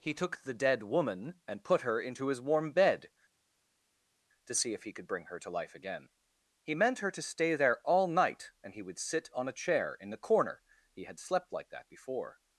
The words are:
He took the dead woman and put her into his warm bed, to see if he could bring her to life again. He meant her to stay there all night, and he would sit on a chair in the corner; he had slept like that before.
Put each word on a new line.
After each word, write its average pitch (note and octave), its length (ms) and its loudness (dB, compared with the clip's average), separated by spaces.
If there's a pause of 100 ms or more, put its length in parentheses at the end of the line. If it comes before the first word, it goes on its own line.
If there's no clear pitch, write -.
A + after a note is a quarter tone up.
He D3+ 140 -4
took F3 220 -2
the C3 180 -8
dead C3 260 4
woman A2+ 640 -2
and G#2 160 -8
put F3+ 180 4
her A#2+ 200 0
into B2+ 280 -4
his B2+ 120 -2
warm D#3 320 0
bed, E3 380 4 (1400)
to B2 80 -8
see A#2 180 0
if - 120 -8
he G2+ 80 -10
could F#2 140 -12
bring F2+ 200 -4
her F2+ 140 -8
to F#2+ 100 -10
life E2+ 240 -4
again. D#2+ 340 -10 (540)
He D#3 100 -6
meant A3 280 2
her G3 100 -2
to D#3+ 100 -10
stay E3 340 0
there C3+ 280 4
all F#3 240 4
night, E3 460 0 (100)
and G2 100 -14
he G#2+ 80 -12
would F#2 160 -10
sit - 380 -4
on B2+ 120 -2
a C3 60 -4
chair G#2 480 0
in G2 80 -10
the G#2+ 80 -6
corner; - 460 2 (320)
he F#2+ 100 -10
had - 140 -14
slept - 340 -2
like D2+ 160 -6
that B1 200 -14
before. G2+ 520 -10 (180)